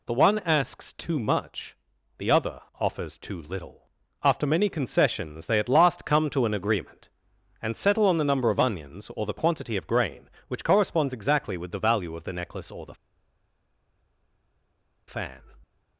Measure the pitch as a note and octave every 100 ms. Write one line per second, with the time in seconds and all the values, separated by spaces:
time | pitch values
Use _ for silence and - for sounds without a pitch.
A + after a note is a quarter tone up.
0 | - A#2+ E3+ G#3+ E3+ D3+ C3+ - - -
1 | - D#3 A2 D3 D#2+ - - _ _ _
2 | _ - G2+ D3+ C3 C#2 - _ G#2 -
3 | E2+ - - F#2 D2+ F#2 D2+ C2 _ _
4 | _ _ C#3+ - C#3 E3 G3+ - B2+ -
5 | C#3 - D#2+ D2+ - A2 G#2+ C#3+ F3 -
6 | - D3+ D#3 C#3+ A#2 G#2 G2+ G#2 - -
7 | - _ _ _ _ _ A2+ A2+ G3 G#3
8 | G#3 E3 C#3+ C#3 A#2+ G2+ B2+ F#2 C#2+ E2
9 | - - G#2 - E3 D#3+ B2+ G#2 - A#2+
10 | F#2+ C2+ - - _ B2 - G3+ - E3
11 | C#3+ A#2+ G#2 D3 - F2+ F2 F#2 G#2+ A2+
12 | E2+ E2 G#2 F2+ F2 G2 - F#2 D#2+ -
13 | _ _ _ _ _ _ _ _ _ _
14 | _ _ _ _ _ _ _ _ _ _
15 | - A2+ E2 C2 - - _ _ _